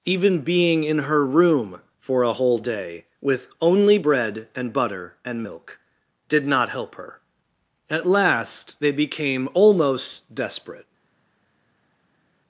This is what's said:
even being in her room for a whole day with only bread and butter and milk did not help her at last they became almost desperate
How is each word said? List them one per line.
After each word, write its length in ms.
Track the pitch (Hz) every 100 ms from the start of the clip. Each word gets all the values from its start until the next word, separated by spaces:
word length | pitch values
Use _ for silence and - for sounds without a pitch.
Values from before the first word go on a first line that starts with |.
even 340 | - 180 196 175
being 440 | 135 175 175 160
in 160 | 151 156
her 260 | 143 151
room 560 | 135 151 175 147 104 90 _ _
for 240 | - 127
a 100 | 120
whole 240 | 117 127 117
day 480 | 120 107 90 85 _ _
with 260 | 139 139 - _
only 380 | 170 190 202 208
bread 500 | 147 135 110 104 110
and 180 | - 123
butter 440 | 123 117 95 87 _
and 180 | 123 117
milk 380 | 107 82 - - _ _ _ _ _
did 160 | 151
not 240 | 139 135 117
help 260 | 131 104
her 240 | - - - _ _ _ _ _ _ _
at 160 | 156
last 720 | 180 196 190 120 113 - - -
they 120 | 147
became 580 | 139 147 - 147 131 131
almost 800 | 180 214 190 143 127 - - _
desperate 520 | 120 107 - - - - _ _ _ _ _ _ _ _ _ _ _ _ _ _ _